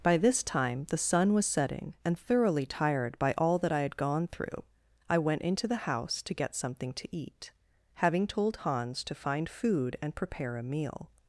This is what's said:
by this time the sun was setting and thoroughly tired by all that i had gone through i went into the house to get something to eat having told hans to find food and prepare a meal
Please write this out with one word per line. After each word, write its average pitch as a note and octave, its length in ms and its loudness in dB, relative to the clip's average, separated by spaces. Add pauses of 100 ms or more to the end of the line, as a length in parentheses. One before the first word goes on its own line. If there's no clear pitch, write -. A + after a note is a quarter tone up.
by F3 140 6
this A3+ 240 4
time C3 440 0
the E3 120 -2
sun F#3 360 4
was G#3 120 4
setting - 500 -2 (120)
and E3+ 120 2
thoroughly G3+ 480 2
tired C3+ 520 0
by C#3 180 2
all E3+ 220 2
that E3+ 140 0
i D3 100 2
had C#3 160 -4
gone D3+ 300 0
through - 360 -8 (460)
i E3+ 80 4
went D#3 240 0
into F#3+ 260 -2
the A#3 160 -4
house C3 380 -4
to - 120 -6
get - 220 -4
something B2+ 380 -6
to - 220 -10
eat - 360 -10 (440)
having F3 300 4
told G#3+ 320 0
hans B2 460 -2
to - 100 -8
find D3 360 -2
food C#3+ 520 0
and D3+ 140 -6
prepare B2 400 -6
a A#2 80 -6
meal C#3+ 460 -6 (180)